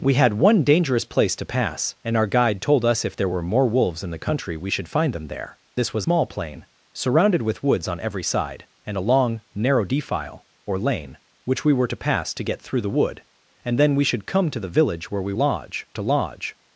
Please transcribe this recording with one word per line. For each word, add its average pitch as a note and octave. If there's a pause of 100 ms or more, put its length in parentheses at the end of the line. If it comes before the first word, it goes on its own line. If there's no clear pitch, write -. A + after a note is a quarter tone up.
We C3+
had B2
one E3
dangerous C#3
place A2
to -
pass, F#2+ (100)
and A2+
our A2
guide A2
told C3
us A#2
if -
there G2
were F2+
more A2+
wolves G#2
in F2
the D#2+
country G2+
we F2
should -
find D3+
them D#2+
there; - (200)
this A#2+
was G#2
small E3
plain, D#2+ (300)
surrounded D#3+
with G#2+
woods A#2+
on F2
every G2
side, D2 (200)
and G#2
a F#2+
long, A#2+ (120)
narrow A#2+
defile, F2 (180)
or F#2+
lane, F#2+ (260)
which B2+
we D3+
were B2
to G2+
pass G#2+
to G#2+
get G#2
through B2
the G#2
wood, G2+ (400)
and A#2+
then C#3+
we C#3+
should -
come F#3
to A#2+
the F#2
village F#2+
where G2+
we G2
lodge G2+
to G2
lodge. A2 (200)